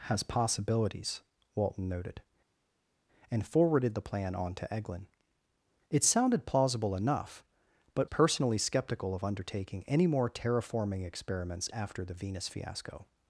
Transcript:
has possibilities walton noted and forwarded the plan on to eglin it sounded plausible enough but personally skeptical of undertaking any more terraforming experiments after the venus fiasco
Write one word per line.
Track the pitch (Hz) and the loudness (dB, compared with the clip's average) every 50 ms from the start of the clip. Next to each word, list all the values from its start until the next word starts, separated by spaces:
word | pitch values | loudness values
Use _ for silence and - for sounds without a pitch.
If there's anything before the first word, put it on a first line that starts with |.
| - | -2
has | - 131 - - | -2 -2 -2 -2
possibilities | - - 123 117 113 - - 101 110 113 113 110 98 - - - - - - _ _ _ _ _ _ _ | -2 0 2 2 2 0 -2 0 2 2 2 2 0 -2 -4 -8 -8 -8 -8 _ _ _ _ _ _ _
walton | 107 104 95 - - 95 | 0 0 0 0 -2 -4
noted | 92 90 90 90 92 - - - _ _ _ _ _ _ _ _ _ _ _ _ _ _ _ _ _ _ _ - _ | -2 -4 -4 -6 -6 -10 -10 -16 _ _ _ _ _ _ _ _ _ _ _ _ _ _ _ _ _ _ _ -6 _
and | 120 113 101 | -2 -2 -2
forwarded | - - 156 170 170 156 135 123 120 107 | 2 4 4 6 6 6 4 4 2 0
the | 110 | -2
plan | - - - 101 98 92 92 | -6 -2 -4 -2 -2 -2 -2
on | 92 92 90 95 | -2 -4 -4 -4
to | - 107 - | -6 -6 -4
eglin | 104 110 107 - 90 87 95 - _ _ _ _ _ _ _ _ _ _ _ _ _ _ _ _ | -4 -4 -4 -6 -8 -8 -10 -16 _ _ _ _ _ _ _ _ _ _ _ _ _ _ _ _
it | - 143 - | 2 4 4
sounded | - - 233 254 262 240 165 - | 4 4 4 4 4 4 2 0
plausible | - - 135 131 131 123 113 110 101 95 | 2 4 4 4 4 2 0 0 0 0
enough | 92 104 135 147 117 - - - - _ _ _ _ _ _ _ _ _ _ _ | 2 2 2 0 0 -2 -8 -12 -18 _ _ _ _ _ _ _ _ _ _ _
but | 143 127 | 0 0
personally | - - - 156 160 - - 147 120 110 104 | 0 4 4 4 4 6 2 2 2 2 0
skeptical | - - - 135 131 - 117 - - 95 95 | 0 0 0 0 0 0 -4 -2 -2 -2 -2
of | 90 | -2
undertaking | 95 101 101 98 92 - - 101 95 - - 95 - | -2 -2 -2 -4 -6 -6 -6 -6 -6 -4 -8 -10 -2
any | - 135 156 180 175 | 2 4 4 4 4
more | 151 135 120 113 | 4 2 2 0
terraforming | - - - 120 120 120 110 - - 113 104 101 98 95 92 | -2 -2 0 2 2 2 0 0 -2 -2 0 0 -2 -4 -4
experiments | 87 - - - - 95 92 87 87 85 85 - - | -6 -8 -10 -6 -4 -4 -2 -2 -4 -4 -6 -6 -6
after | - 113 104 98 - - 92 | -4 -6 -6 -6 -6 -8 -6
the | 92 90 | -6 -6
venus | 90 101 98 98 90 - - | -6 -6 -6 -6 -6 -8 -6
fiasco | - 101 - - 95 - - - - - 98 _ _ _ _ | -8 -8 -8 -8 -8 -10 -10 -12 -12 -14 -18 _ _ _ _